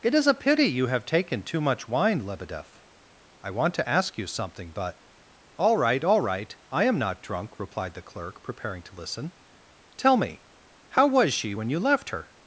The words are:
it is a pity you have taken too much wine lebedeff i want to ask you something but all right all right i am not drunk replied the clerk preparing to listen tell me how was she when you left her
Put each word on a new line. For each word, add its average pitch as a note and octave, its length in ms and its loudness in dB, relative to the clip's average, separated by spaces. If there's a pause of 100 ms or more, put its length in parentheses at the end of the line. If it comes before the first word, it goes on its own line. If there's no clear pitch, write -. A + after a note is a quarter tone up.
it A#3+ 140 2
is D4+ 100 4
a C#4+ 80 6
pity D4 300 2
you B2+ 240 2
have A#2+ 180 0
taken D#3+ 380 0
too - 180 -4
much C#3 260 0
wine D#3 340 0
lebedeff F2+ 640 -10 (600)
i G2 80 -8
want C3+ 240 0
to - 120 -2
ask D#3 300 0
you G#2 80 -6
something F2 460 -8
but F2+ 320 -8 (540)
all G#3+ 200 4
right C3 260 2
all G3 180 4
right G2+ 360 -4 (140)
i D#3 140 2
am B3 120 2
not G2+ 240 -2
drunk F#2 380 -8
replied F#2 360 -6
the F2 60 -12
clerk F2+ 400 -12
preparing F#2+ 420 -8
to - 120 -18
listen A2+ 380 -10 (640)
tell C4 180 6
me - 320 -2 (420)
how C4+ 160 4
was B3+ 280 4
she G2+ 200 -4
when A2 180 -4
you D#3 100 0
left C#4 300 0
her E2 200 -8 (160)